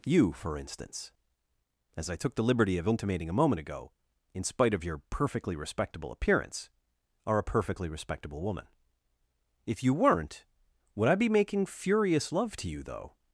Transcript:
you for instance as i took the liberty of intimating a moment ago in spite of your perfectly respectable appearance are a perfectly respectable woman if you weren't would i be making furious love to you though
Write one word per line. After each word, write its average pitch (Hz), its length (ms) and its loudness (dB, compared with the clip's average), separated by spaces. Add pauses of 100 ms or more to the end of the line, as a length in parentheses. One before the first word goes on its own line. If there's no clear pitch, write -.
you 127 280 6
for 76 240 -6
instance - 540 -12 (840)
as 80 140 -6
i 87 60 -4
took - 200 -4
the 113 80 0
liberty 110 340 4
of 85 100 0
intimating 98 420 0
a 85 40 -2
moment 123 260 4
ago 71 320 -10 (420)
in 92 100 -6
spite 120 300 2
of 85 100 -2
your 80 260 -4
perfectly 113 460 -2
respectable 76 560 -6
appearance - 580 0 (560)
are 107 120 2
a 101 60 2
perfectly 92 460 -2
respectable 76 520 -8
woman 95 260 -6 (1000)
if 110 180 -4
you 127 100 4
weren't 139 520 2 (500)
would 110 140 4
i 185 60 6
be 226 140 2
making 202 360 2
furious 185 680 0
love 170 260 -2
to 87 120 -6
you 73 120 -6
though - 340 -12 (180)